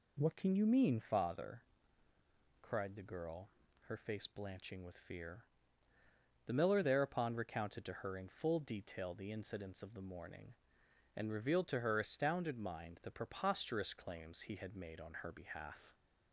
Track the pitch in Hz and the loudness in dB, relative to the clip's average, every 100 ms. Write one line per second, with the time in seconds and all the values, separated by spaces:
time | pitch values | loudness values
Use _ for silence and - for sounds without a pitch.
0 | _ - 151 - 190 190 214 254 233 113 | _ 2 2 4 4 6 8 8 8 4
1 | - 104 85 85 - 120 _ _ _ _ | 4 4 4 0 -6 -10 _ _ _ _
2 | _ _ _ _ _ _ - 110 101 101 | _ _ _ _ _ _ 0 0 0 -6
3 | 95 92 82 85 104 _ _ - - 110 | -8 -6 -4 -6 -10 _ _ -20 -8 -6
4 | - 101 - - 101 95 - 95 90 - | -2 -4 -4 -6 -6 -6 -8 -8 -8 -12
5 | - 90 85 107 - _ _ _ _ _ | -10 -8 -8 -10 -16 _ _ _ _ _
6 | - _ _ _ - 123 175 202 156 135 | -20 _ _ _ 0 4 6 6 6 6
7 | 139 - 117 117 113 117 107 - - 90 | 4 2 2 0 -2 0 0 -2 -6 -4
8 | 98 95 95 - 160 165 139 107 - - | -4 -4 -8 -2 2 2 0 -4 -4 -4
9 | 90 87 98 110 104 104 95 92 101 107 | -4 -4 -4 -4 -4 -4 -6 -8 -8 -8
10 | 95 90 87 92 104 - _ _ _ _ | -8 -8 -8 -12 -14 -18 _ _ _ _
11 | _ - 110 107 117 175 180 127 117 107 | _ -4 -2 0 2 2 2 0 4 2
12 | 104 - 143 180 160 120 98 82 82 82 | 2 0 2 2 0 -2 -4 -4 -8 -10
13 | 95 - - - 190 190 - 110 95 - | -12 -6 -6 0 0 0 0 0 0 -4
14 | - 85 80 87 - 101 95 101 85 80 | -8 -8 -8 -8 -6 -6 -6 -6 -8 -8
15 | 78 80 87 80 - 80 76 - - _ | -10 -8 -8 -10 -10 -8 -8 -12 -18 _
16 | _ _ _ | _ _ _